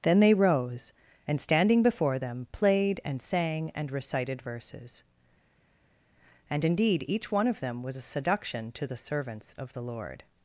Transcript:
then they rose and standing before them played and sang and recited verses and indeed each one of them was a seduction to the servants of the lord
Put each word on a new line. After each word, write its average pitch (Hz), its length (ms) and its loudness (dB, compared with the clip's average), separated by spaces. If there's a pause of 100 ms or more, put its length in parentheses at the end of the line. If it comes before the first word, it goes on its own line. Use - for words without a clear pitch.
then 175 160 6
they 214 140 8
rose 135 600 2 (340)
and 147 140 0
standing 208 420 4
before 147 360 2
them 123 340 -6
played 196 500 2
and 135 180 -4
sang 160 540 -2
and 147 160 -6
recited 131 520 -4
verses 120 600 -8 (1500)
and 147 160 0
indeed 175 420 2
each 208 240 -2
one 208 140 2
of 247 140 -2
them 123 220 -6
was 131 140 -6
a 131 60 -6
seduction 123 720 -4
to - 140 -6
the 123 120 -6
servants 131 560 -6
of 127 180 -10
the 123 100 -10
lord 113 420 -10 (200)